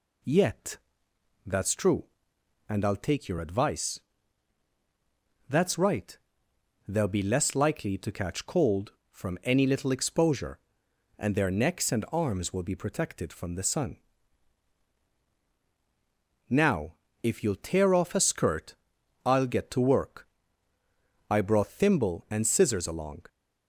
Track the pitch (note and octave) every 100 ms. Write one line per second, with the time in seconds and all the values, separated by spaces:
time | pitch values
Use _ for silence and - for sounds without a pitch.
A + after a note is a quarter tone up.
0 | _ _ - E3 D#3 - - - _ _
1 | _ _ _ _ G2+ F#2+ - - F#3+ C#3
2 | - _ _ _ _ _ - G#2 G2+ G2+
3 | - C#3+ - F2 D#2+ F#2 C#3+ E2 - -
4 | _ _ _ _ _ _ _ _ _ _
5 | _ _ _ _ - C3+ F3+ - G3 B2
6 | - - _ _ _ _ _ _ - G2+
7 | G#2 G2+ G2 B2+ - C3 D3+ D3+ G#2 G2
8 | - - F#2 - - F3+ C3+ G2 G#2+ _
9 | _ - G2 F2+ B2+ C3 C3+ C3+ C3+ C3
10 | - - E3 C3 C#2 - _ _ _ _
11 | _ - G#2+ G2+ G2 F#2+ C#3 F3+ - A#2
12 | - E3 D3+ F#2 F2 F#2 F2+ F#2 G#2+ -
13 | D#3+ - E2 - F2 F2 F#2+ E3 G#2+ -
14 | _ _ _ _ _ _ _ _ _ _
15 | _ _ _ _ _ _ _ _ _ _
16 | _ _ _ _ _ C3 D#3 F#2 D#2 _
17 | _ _ A#2 - A2 F#2+ - F#3 G3 F3+
18 | E3+ G3 - - A2 D#2 - - _ _
19 | _ _ B2 C3 C3 A2+ - - B2 B2
20 | C#2+ - - _ _ _ _ _ _ _
21 | _ _ _ G#2+ G2 G#2+ G2+ - G3 F3+
22 | G#2 E2+ _ G#2+ A2 - F#3 G2 E2+ E2
23 | D2+ D#2 - _ _ _